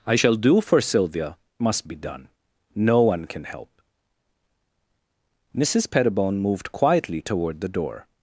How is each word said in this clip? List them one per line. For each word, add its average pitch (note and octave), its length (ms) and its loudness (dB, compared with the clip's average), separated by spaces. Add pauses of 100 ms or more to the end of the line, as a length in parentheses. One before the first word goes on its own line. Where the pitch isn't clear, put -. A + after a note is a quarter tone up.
I A2 80 2
shall A#2+ 240 4
do C#3 240 4
for D#3+ 200 4
Sylvia, E2 560 -2 (220)
must A2 300 -2
be D#2+ 80 -12
done. C#2 320 -12 (460)
No A2+ 260 4
one F#2 240 2
can D#2 200 -12
help." - 360 -16 (1700)
Missus D3 320 0
Pettibone G2 520 0
moved G2 320 -2
quietly C#3 520 0
toward E2+ 400 -4
the F#2+ 120 -8
door. C#2 320 -6 (160)